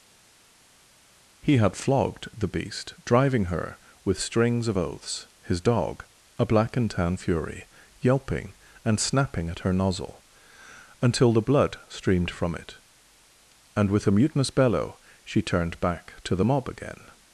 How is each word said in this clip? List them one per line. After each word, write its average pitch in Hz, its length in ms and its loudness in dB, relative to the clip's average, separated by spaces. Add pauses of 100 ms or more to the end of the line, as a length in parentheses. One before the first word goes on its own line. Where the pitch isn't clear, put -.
(1400)
He 143 140 4
had 104 180 4
flogged - 520 0 (120)
the 95 80 -2
beast, - 460 -8 (100)
driving 127 420 2
her 85 320 -6 (280)
with 95 120 0
strings 117 480 0
of 104 120 0
oaths, 71 500 -6 (160)
his 90 180 -2
dog, 110 440 0 (340)
a 117 80 2
black 110 300 2
and 117 120 0
tan 90 280 0
fury, 80 500 -4 (340)
yelping 120 540 -2 (300)
and 107 160 2
snapping 131 500 -2
at 85 100 -10
her 92 120 0
nozzle, 92 500 -2 (800)
until 120 300 4
the 110 160 2
blood 127 300 2 (100)
streamed 90 420 0
from 85 240 -4
it, - 240 -16 (1000)
and 101 140 2
with 101 160 2
a 107 60 4
mutinous 131 400 2
bellow 95 480 0 (240)
she - 180 0
turned 85 380 -2
back 87 420 -4
to - 140 -2
the 92 80 0
mob 127 260 0
again. - 420 -14 (240)